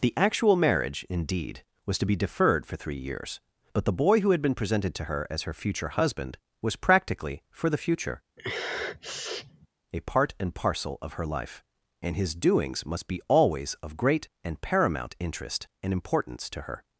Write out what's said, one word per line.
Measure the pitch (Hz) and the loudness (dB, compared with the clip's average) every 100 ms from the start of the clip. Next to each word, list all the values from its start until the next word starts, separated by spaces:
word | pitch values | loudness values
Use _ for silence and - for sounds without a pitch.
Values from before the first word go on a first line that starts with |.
The | 123 - | 2 2
actual | 202 - 220 | 0 4 4
marriage, | 180 160 82 64 71 - | 6 6 4 0 -4 -2
indeed, | 90 78 90 64 - _ _ | -2 0 -2 -4 -10 _ _
was | - - | -4 0
to | 101 | 2
be | 98 | 2
deferred | 95 - 185 82 - | 0 4 4 4 -2
for | 90 | -8
three | 78 69 | -6 -6
years, | 65 57 - - _ _ _ | -6 -8 -8 -14 _ _ _
but | 110 | 0
the | 104 92 | 0 2
boy | 156 220 | 4 6
who | 196 | 4
had | 175 | 2
been | 143 | 2
presented | 127 101 107 95 | 0 0 0 0
to | - | -4
her | 82 73 73 | -4 -4 -2
as | 78 | -4
her | - | -6
future | - 104 - 78 | -4 -4 -4 -4
husband | - 160 - 65 - _ _ | 0 0 0 -8 -10 _ _
was | 113 | -4
practically, | - - 185 - - 73 71 _ | -2 4 4 4 -6 -6 -8 _
for | - 160 | -4 -2
the | 147 | 0
future, | - 165 - - _ - - - - - - - - - - - - - - _ _ | 0 -2 -2 -8 _ -14 -8 -6 -6 -6 -8 -10 -12 -10 -8 -8 -10 -20 -20 _ _
a | 85 | -8
part | - 131 143 - | 0 2 2 0
and | 92 - | -4 0
parcel | 98 82 78 67 | -2 0 -6 -6
of | 78 | -8
her | - 80 | -4 -4
life, | 73 58 - _ _ _ _ | -4 -6 -14 _ _ _ _
and | 87 87 | -4 0
his | 90 | -2
doings | 85 127 117 71 64 | 2 4 4 0 -4
must | 71 85 - | -4 -6 -4
be | 90 - | -8 4
always | 147 127 73 71 | 6 6 2 -6
of | - 76 78 | -10 -12 -2
great | 123 156 - _ | 0 0 -4 _
and | 85 80 | -8 -6
paramount | - 190 139 69 62 - | 0 2 4 2 -4 -6
interest | 87 - - - - _ | -6 -6 -8 -8 -10 _
and | 95 | -2
importance | 92 - 160 - 60 - | -2 0 -2 -2 -10 -8
to | - | -10
her. | 67 60 _ | -8 -10 _